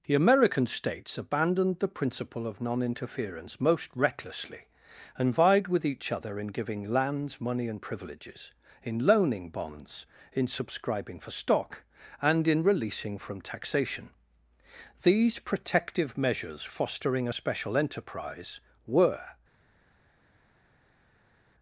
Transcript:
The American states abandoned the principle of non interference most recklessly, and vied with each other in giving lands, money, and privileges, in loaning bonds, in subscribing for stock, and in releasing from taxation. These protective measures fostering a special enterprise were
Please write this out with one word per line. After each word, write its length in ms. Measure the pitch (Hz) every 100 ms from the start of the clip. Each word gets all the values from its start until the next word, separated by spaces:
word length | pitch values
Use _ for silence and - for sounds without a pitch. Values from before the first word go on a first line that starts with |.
The 100 | -
American 500 | 143 180 269 247 -
states 520 | 120 - 120 87 - -
abandoned 640 | 104 147 165 185 185 180
the 140 | 190
principle 540 | - 131 - 120 120 113
of 120 | 101
non 220 | 120 120
interference 800 | 123 117 123 - 104 82 - -
most 280 | 143 165 -
recklessly, 680 | 123 135 - - - - - - _ - - -
and 160 | - 127
vied 340 | 120 175 196 185
with 180 | 175
each 260 | 151 131 -
other 280 | 98 110 101
in 80 | 104
giving 440 | 101 107 104 101
lands, 480 | 123 135 143 143 -
money, 280 | 120 123 120
and 120 | 107
privileges, 720 | - 104 87 73 - - - _ _ -
in 240 | - 113
loaning 460 | 139 220 170 104 85
bonds, 560 | 87 80 76 71 - - - -
in 140 | - 127
subscribing 720 | - 117 - - 104 98 90
for 120 | -
stock, 520 | - - 180 - - _ _ - -
and 280 | 147 165 160
in 160 | 156
releasing 560 | 175 196 110 - 107 101
from 220 | - 98
taxation. 680 | - - - 147 127 - - _ _ _ _ _ _ - - _
These 340 | 175 208 233 -
protective 800 | - - - 175 - - 143 -
measures 460 | 131 110 87 76
fostering 640 | - - 131 - 143 127 120
a 60 |
special 460 | - - 117 107 123
enterprise 840 | 151 - - 82 76 71 - - _ _ -
were 520 | 135 170 80 - - _ _ _ _ _ _ _ _ _ _ _ _ _ _ _ _ _ _ _ _ _ _